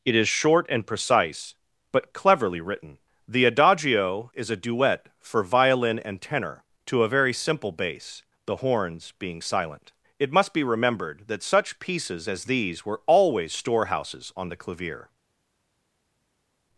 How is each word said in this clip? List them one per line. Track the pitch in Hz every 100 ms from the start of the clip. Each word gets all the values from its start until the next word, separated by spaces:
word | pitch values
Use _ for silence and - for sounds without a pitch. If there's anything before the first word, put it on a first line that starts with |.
It | -
is | 113 107
short | - 156 165 165
and | 123 -
precise, | 107 - 117 85 76 - _ _ _ _
but | 131 -
cleverly | - 190 185 104 87
written. | 85 101 78 69 _ _ -
The | 120
adagio | 123 113 165 190 147 107 95 98 123
is | - 110
a |
duet | 104 120 117 131 90 _ _
for | - 117
violin | 90 123 131 131 120 113
and | 107 98
tenor, | - 143 87 64 _ _ -
to | 127
a | 110
very | 135 131
simple | 120 - 156 104
bass, | 82 90 71 - - _ _ -
the | 98
horns | 131 117 90 82 - _
being | 95 82
silent. | - 101 82 71 _ _ _ _
It | 139
must | 170 196
be | 165
remembered | 131 113 123 110 85 73 101
that | 104
such | - 196 202 -
pieces | - 175 - 87 98
as | 95
these | 101 131 98 82 104
were | 107 -
always | 175 185 110 80
storehouses | - - 113 101 82 71 64 - 92
on | 90
the | 85
clavier. | - 85 85 64 - _ _ _ _ _ _ _ _ _ _ _ _ _ _ _ _